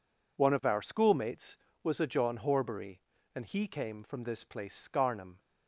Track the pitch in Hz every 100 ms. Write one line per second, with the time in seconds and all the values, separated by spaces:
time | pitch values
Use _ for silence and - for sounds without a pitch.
0 | _ _ _ - 139 139 127 104 - -
1 | 220 160 113 - - - _ _ 165 147
2 | 147 143 120 120 143 139 123 101 98 92
3 | _ _ _ 131 113 196 208 151 113 107
4 | 107 131 120 113 - 113 98 - - 143
5 | 131 110 92 90 _ _